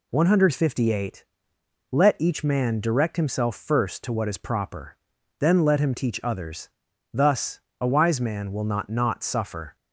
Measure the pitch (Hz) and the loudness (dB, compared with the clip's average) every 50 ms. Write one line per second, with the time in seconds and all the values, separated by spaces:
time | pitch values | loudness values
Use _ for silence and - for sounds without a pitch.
0 | _ _ - 139 170 180 208 196 190 175 147 - 165 151 - 127 117 110 107 101 | _ _ 0 2 4 4 4 4 4 4 4 2 0 0 2 2 2 2 2 0
1 | 101 95 - - _ _ _ _ _ _ _ _ _ _ _ _ _ _ - 147 | -4 -6 -8 -14 _ _ _ _ _ _ _ _ _ _ _ _ _ _ 2 4
2 | 180 208 - - 165 175 160 - - 147 143 139 131 117 113 110 104 113 113 131 | 4 4 4 4 -2 -2 -2 -2 -2 0 0 0 0 0 0 -2 -2 0 0 0
3 | 156 170 - - 160 139 - - 120 120 113 - - - 156 135 104 90 - - | 0 0 0 -2 -2 -2 0 -2 -2 -2 -2 -6 -4 0 0 0 2 0 -4 -8
4 | - - 117 110 110 104 101 - - - 120 104 98 - - 80 71 - - _ | -6 -4 -4 -2 -2 -4 -6 -8 -6 -4 -4 -4 -4 -6 -8 -12 -12 -14 -18 _
5 | _ _ _ _ _ _ _ _ 139 160 180 185 160 151 151 139 147 139 123 - | _ _ _ _ _ _ _ _ 2 4 4 4 4 4 2 2 2 0 0 -2
6 | - 123 107 - - - 110 92 85 80 80 - - _ _ _ _ _ _ _ | -2 -4 -4 -4 -4 -4 -4 -4 -6 -8 -10 -12 -16 _ _ _ _ _ _ _
7 | _ _ - 120 139 147 135 - - - - _ _ _ _ _ 123 127 131 147 | _ _ -2 2 2 2 2 0 -6 -10 -12 _ _ _ _ _ -4 0 2 2
8 | 160 175 160 123 123 113 107 101 101 101 98 104 107 107 107 101 - - 110 120 | 2 2 2 0 -2 -4 -4 -4 -6 -6 -4 -4 -2 -2 -2 -2 -4 -4 -2 0
9 | 120 120 - - - - - 120 98 - - 85 80 76 _ _ _ _ | 0 0 -2 -4 -6 -4 -4 -4 -4 -4 -8 -10 -10 -10 _ _ _ _